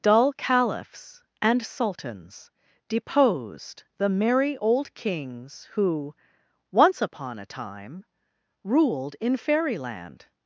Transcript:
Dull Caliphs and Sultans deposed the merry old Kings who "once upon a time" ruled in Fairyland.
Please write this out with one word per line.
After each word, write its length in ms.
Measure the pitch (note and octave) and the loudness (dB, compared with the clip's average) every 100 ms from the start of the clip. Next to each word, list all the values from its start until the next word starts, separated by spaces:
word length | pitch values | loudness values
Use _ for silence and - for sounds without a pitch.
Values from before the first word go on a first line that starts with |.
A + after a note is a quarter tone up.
Dull 300 | G#3 A3 C4+ | 6 6 4
Caliphs 880 | C4+ - B3+ A#3+ G#2+ - - - - _ _ | 0 0 2 2 -4 -8 -18 -20 -20 _ _
and 200 | G#3+ B3 | 2 2
Sultans 880 | A3+ - A3+ F3+ C3 G2+ E2+ - - _ _ _ _ | -2 -4 -4 -2 -10 -10 -14 -20 -20 _ _ _ _
deposed 920 | A3+ - C#4+ B3+ D#3+ A2+ D#2 - - _ _ | -4 0 4 4 2 -6 -12 -16 -20 _ _
the 100 | G3+ | 0
merry 480 | F#3+ A3 B3 C#4+ C#4+ | 2 2 2 0 -2
old 380 | G#3+ B3 C#4+ | 0 0 0
Kings 760 | - A3 E3 C3+ A#2+ C3 - - | -6 -4 -4 -6 -12 -14 -18 -8
who 420 | - G3 D#3 C#3+ - _ _ _ _ _ | 0 0 0 -6 -12 _ _ _ _ _
"once 300 | G3 E4 - | 6 6 4
upon 360 | G#3+ - B2+ A2 | -6 -6 -10 -10
a 80 | |
time" 600 | G2 - A2 G2+ G2+ F3 - _ _ _ _ _ | -10 -10 -10 -10 -12 -14 -18 _ _ _ _ _
ruled 540 | F#3+ C#4 D4 C#3+ C#3 - | 0 2 2 0 -6 -4
in 160 | A#3 | -2
Fairyland. 920 | C4 - D4+ E4 F#3+ B2 G2+ F2 B1+ - _ | -2 0 0 0 -4 -6 -10 -12 -16 -20 _